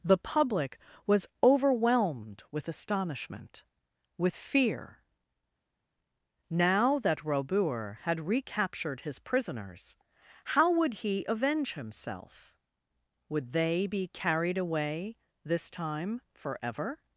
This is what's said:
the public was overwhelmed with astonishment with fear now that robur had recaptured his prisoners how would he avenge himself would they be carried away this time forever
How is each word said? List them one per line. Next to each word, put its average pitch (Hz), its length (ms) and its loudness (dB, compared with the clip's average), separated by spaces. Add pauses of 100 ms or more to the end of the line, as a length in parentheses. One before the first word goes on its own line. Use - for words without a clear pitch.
the 185 140 6
public 233 600 0 (260)
was 202 220 4 (160)
overwhelmed 226 1080 4
with 151 160 -6
astonishment - 960 -6 (520)
with 180 180 2
fear - 680 0 (1500)
now 196 500 2
that 165 260 0
robur 139 760 -2
had 160 260 -2
recaptured 190 760 -4
his - 180 -8
prisoners 117 760 -6 (500)
how 339 280 4
would 320 220 2
he 196 340 -2
avenge 269 460 -2
himself - 840 -10 (720)
would 135 240 -4
they 165 340 2
be 190 220 -2
carried 170 480 0
away 165 600 -2 (280)
this 165 260 -2
time 170 500 -4 (120)
forever 147 680 -6 (140)